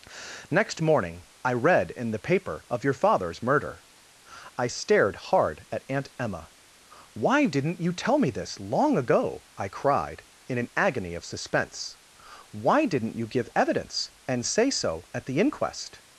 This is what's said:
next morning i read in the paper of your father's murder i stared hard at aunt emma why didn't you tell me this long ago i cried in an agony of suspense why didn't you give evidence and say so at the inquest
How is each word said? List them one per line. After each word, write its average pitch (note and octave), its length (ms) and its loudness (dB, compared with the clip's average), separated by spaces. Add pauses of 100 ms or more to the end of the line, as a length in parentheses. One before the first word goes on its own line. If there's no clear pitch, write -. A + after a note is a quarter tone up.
(480)
next G3 320 0
morning G#2 460 2 (180)
i B2+ 80 2
read B2 380 4
in A#2+ 180 -4
the G#2+ 80 -2
paper G#2 540 -2
of A#2+ 120 -2
your C#3 100 2
father's C3 500 0
murder A2+ 420 0 (720)
i B2 80 0
stared B2 500 4
hard G2+ 560 0
at A2 160 -6
aunt C#3 320 -4
emma F#2 320 -6 (640)
why A3 320 2
didn't D#3 340 0
you F3 140 0
tell G#3+ 240 0
me G3+ 140 2
this F#2+ 280 -8
long F3+ 380 2
ago C#3+ 480 2 (120)
i G2+ 120 -4
cried D#2+ 560 0 (220)
in B2 100 -2
an A#2+ 180 -4
agony B2 380 0
of E2 120 -8
suspense - 720 -4 (540)
why D3+ 340 2
didn't A#2 320 -2
you A2+ 100 -4
give A#2+ 280 -2
evidence - 560 -2 (160)
and B2 180 -2
say B3+ 240 2
so E2+ 440 -2
at B2 120 -6
the C3+ 140 -2
inquest - 640 -2 (160)